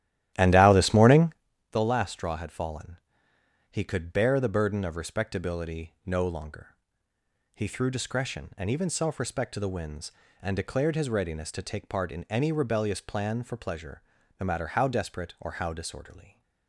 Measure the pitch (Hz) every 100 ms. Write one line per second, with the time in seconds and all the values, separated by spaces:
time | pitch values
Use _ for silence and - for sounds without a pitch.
0 | _ _ _ - 92 92 101 95 - 107
1 | 113 151 165 - _ _ _ 110 110 123
2 | 98 - 90 80 82 - 82 82 87 87
3 | _ _ _ _ _ _ _ - 95 95
4 | 85 101 117 135 123 101 104 101 92 82
5 | 80 - 110 98 87 85 82 80 80 _
6 | 92 90 90 82 78 76 - _ _ _
7 | _ _ _ _ _ _ 104 - 127 95
8 | - 127 131 - 71 - 95 143 185 -
9 | 160 - 127 - 120 - 101 92 78 76
10 | - _ _ _ 92 95 - 131 151 156
11 | 139 107 85 78 76 - - 104 - 101
12 | 90 80 - 110 156 156 120 110 107 92
13 | - 104 104 117 120 120 - 82 76 -
14 | _ _ _ _ 92 82 80 - 135 120
15 | - - 85 - 82 - 85 82 82 -
16 | - 90 - _ _ _